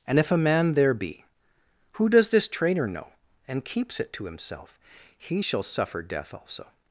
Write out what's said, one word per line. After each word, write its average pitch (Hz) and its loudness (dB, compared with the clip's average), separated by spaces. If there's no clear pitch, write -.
"And 127 2
if 156 4
a 180 4
man 160 2
there 139 4
be, 95 -8
Who 220 2
does 226 6
this - 4
traitor 170 0
know, 85 -8
And 131 -6
keeps - -6
it - -6
to 101 -10
himself, - -12
He 196 -4
shall 113 -2
suffer - -4
death 82 -10
also! - -12